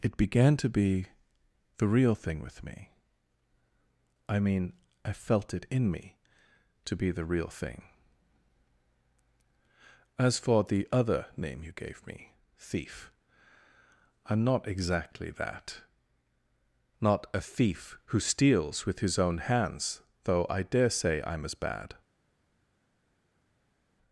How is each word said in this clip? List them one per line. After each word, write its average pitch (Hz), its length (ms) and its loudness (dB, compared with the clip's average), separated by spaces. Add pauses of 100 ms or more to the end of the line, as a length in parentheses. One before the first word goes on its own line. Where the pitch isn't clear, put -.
It - 160 -2
began 123 400 6
to 127 120 0
be 95 380 2 (680)
the 110 100 2
real 117 280 4
thing 80 260 -8
with 62 220 -14
me. - 300 -16 (1300)
I 104 120 0
mean 95 340 2 (320)
I 104 80 -4
felt - 400 0
it 92 160 -6
in 123 220 2
me - 260 -8 (680)
to - 100 -4
be 92 160 0
the 82 140 -6
real 82 240 -2
thing. - 340 -10 (2250)
As 127 220 4
for 110 240 4
the 98 280 0
other 113 360 2 (100)
name 71 260 -6
you 80 80 -14
gave - 360 -12
me - 240 -16 (260)
thief - 540 -8 (1120)
I'm 110 180 0
not 127 240 0
exactly 87 640 -4
that - 500 -10 (1160)
not 104 340 2
a 92 80 -2
thief - 560 -2 (100)
who 107 120 0
steals 92 680 2
with 95 140 -4
his 95 180 0
own 87 220 2
hands, 95 640 -2 (220)
though 87 260 2
I 95 100 -2
dare 123 300 2
say 80 320 0
I'm 78 220 -6
as - 100 -8
bad. - 400 -8 (2250)